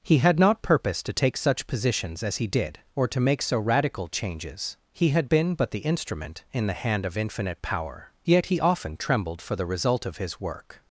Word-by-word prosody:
He 160 - +6
had 175 +5 +5
not 210 +4 +6
purposed 165 -4 +2
to - - -4
take 130 -2 +2
such 135 -3 +1
positions 105 -7 -1
as 105 -3 -1
he 115 - -2
did, 95 - -2 0.2
or 130 -2 +2
to 130 - -3
make 135 +3 +3
so 125 - +1
radical 115 - +1
changes. 85 - -5 0.2
He 170 - +3
had 150 -3 +2
been 165 +3 +3
but - - 0
the - - -4
instrument 85 - -4
in 115 -5 -1
the 95 - 0
hand 105 -1 -1
of 95 0 -5
Infinite 100 -4 -3
Power. - - -5
Yet 175 +1 +5
he 180 -3 0
often 165 - +1
trembled 90 -9 -1
for - - -4
the 95 -3 -3
result 105 +8 0
of 80 - -6
his - - -6
work. - - -9
120 Hz, 215 wpm, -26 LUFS, 95-155 Hz, 0.2 s, He